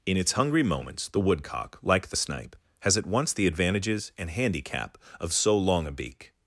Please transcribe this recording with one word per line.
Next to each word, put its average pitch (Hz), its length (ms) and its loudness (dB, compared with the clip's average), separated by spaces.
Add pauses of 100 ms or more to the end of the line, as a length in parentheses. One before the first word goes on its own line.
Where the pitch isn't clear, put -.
In 92 140 0
its 90 140 2
hungry 147 320 2
moments 69 460 -2
the - 100 0
woodcock, 82 640 0
like 92 240 4
the - 100 -6
snipe, - 400 -6 (260)
has 101 160 2
at 107 80 -2
once 120 280 0
the 101 140 2
advantages 95 680 0
and 85 140 -6
handicap 82 640 -4 (220)
of 87 140 -4
so 104 240 4
long 90 300 2
a 71 40 -6
beak. 67 420 -12 (120)